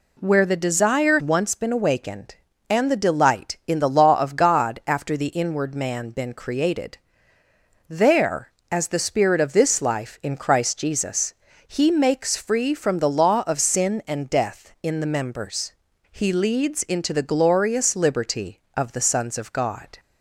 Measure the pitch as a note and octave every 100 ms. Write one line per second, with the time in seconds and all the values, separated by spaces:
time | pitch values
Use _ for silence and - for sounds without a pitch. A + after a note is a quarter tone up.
0 | _ _ F#3+ G3 F#3+ F3+ F3 E3+ G#3 C4+
1 | D4+ D4+ D3 E3 G#3 - A3+ A#3+ F#3+ B2+
2 | - G2 G2+ - _ _ _ A3 C#4 B3+
3 | F#3+ D#3 C#3+ A2+ - - - D#3+ C#3+ C#3
4 | D#3 - C#3 C#3+ F3 E3 A#2 B2 - C#3+
5 | - D3 C#3+ E3+ E3+ D3+ C#3 C#3 C3 A#2+
6 | A#2+ A2+ B2 A#2+ - B2 E3 E3+ - -
7 | _ _ _ _ _ _ _ _ _ D#3+
8 | A#3 E4 C3+ D#2+ - _ _ F3 E3+ E3+
9 | - G#3+ G3 F3 D3 F3 C#4 - C3 A2
10 | A2+ - D3 C3+ - C3 A#2 - D3+ D3
11 | - - - _ _ _ _ - D4+ E4+
12 | C4 C4+ - - - A3+ B3+ D4 G#3 F3+
13 | D3 C#3+ E3+ A3 A#3+ D#3 - F#3 F#3 G#3+
14 | - D3 C#3 C#3+ G#2+ - - _ E3 D#3+
15 | D3+ D3 C3 A#2+ G2+ - - _ _ _
16 | _ - G3+ F3+ G#3 B3 D4 D4+ - F3
17 | E3+ D3+ C#3 D#3 E3 F3+ G#3 A#3+ B3 F#3+
18 | E3 C3+ A2+ B2 F#2+ - _ - B2 B2
19 | A#2 B2+ A#2 A#2 A2 - A#2+ G2+ - -
20 | _ _